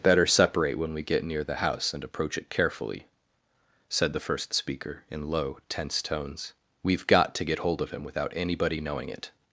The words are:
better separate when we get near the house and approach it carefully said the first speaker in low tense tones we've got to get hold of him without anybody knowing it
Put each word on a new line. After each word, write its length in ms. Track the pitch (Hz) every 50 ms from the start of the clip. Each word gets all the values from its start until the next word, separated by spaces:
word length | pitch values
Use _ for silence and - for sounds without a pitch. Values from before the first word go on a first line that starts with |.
| -
better 220 | 95 90 90 87
separate 540 | - - - 92 - - 87 80 71 62 73
when 140 | 80 78 80
we 80 | 78 78
get 200 | - 85 64 -
near 200 | 82 80 76 73
the 140 | - 71
house 360 | - - 80 62 - - - -
and 100 | 73 71
approach 340 | - - - 80 76 -
it 120 | - - _
carefully 560 | - - 87 80 - - - 53 50 - - _ _ _ _ _ _ _ _ _ _ _ _ _ _ _ _
said 260 | _ - - 87 78
the 80 | 73 76
first 340 | - - 78 69 - - -
speaker 480 | - - - 69 69 - - 73 - _ _
in 180 | - 76 73 76
low 300 | 80 80 71 67 - - _ _
tense 320 | - - 80 71 - -
tones 540 | - - 80 76 71 71 73 - - - _ _ _ _ _ _
we've 240 | - 92 92 85 -
got 280 | - 101 90 - - -
to 100 | - 87
get 140 | 78 80 -
hold 240 | - 87 82 -
of 80 | 76 -
him 160 | - 71 76
without 260 | 69 - 76 73 - -
anybody 440 | 82 90 87 87 - 85 80 82 78
knowing 300 | 76 76 73 73 67 -
it 220 | - - - - _ _ _ _